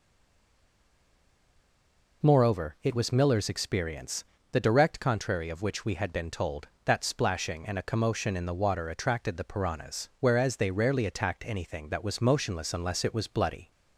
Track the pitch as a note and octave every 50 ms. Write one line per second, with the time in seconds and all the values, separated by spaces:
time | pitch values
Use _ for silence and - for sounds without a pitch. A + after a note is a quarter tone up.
0 | _ _ _ _ _ _ _ _ _ _ _ _ _ _ _ _ _ _ _ _
1 | _ _ _ _ _ _ _ _ _ _ _ _ _ _ _ _ _ _ _ _
2 | _ _ _ _ - D3+ D3 C3+ A#2+ A#2 G#2+ F#2 E2 D2+ - _ - C3+ B2+ A#2+
3 | A2 - - B2 C#3+ C#3+ B2 G#2 - - F#2+ - - - - F#2+ E2+ D#2+ D#2 C2+
4 | B1+ - - - - _ _ _ _ _ - C3 G#2 A2 A2 C3+ D3+ E3 - -
5 | - C#3 A2+ G2+ - - G2+ E2+ D#2+ E2 E2 D#2+ G#2+ G2+ - - - A2 F#2+ -
6 | G#2 F2+ - E2+ E2 E2 - - F#2+ D#2+ C#2+ C#2+ - - _ _ _ - A#2+ -
7 | - - - - A#2+ G#2 F#2 F2+ - - E2+ D#2+ E2 G#2 G2+ F#2+ - - - A2+
8 | A2+ A2+ G#2+ - - A2+ F#2+ F2+ F2 F2 F2 F2+ G2+ G2+ F#2+ E2+ E2 E2 E2 -
9 | - C#3 A#2+ A#2 _ A2+ F2+ E2+ F#2 - - G#2+ F#2+ F2 D#2 - - - - -
10 | - - _ _ - B2 A#2 A#2+ B2+ C3+ A#2 - A2+ F#2+ F#2 G2+ A2+ C3 C#3 B2
11 | A2 F#2 - - G#2+ F#2 F2 _ - - A2 F#2+ E2 - - E2 D2+ D2+ F#2 E2
12 | - G#2 - - A#2 A#2+ C#3+ C#3 - - F#2 E2 D#2+ - - F2 E2+ F2 F2 -
13 | - A2 - A2+ G2+ - _ A#2 F#2+ E2 - - - _ _ _ _ _ _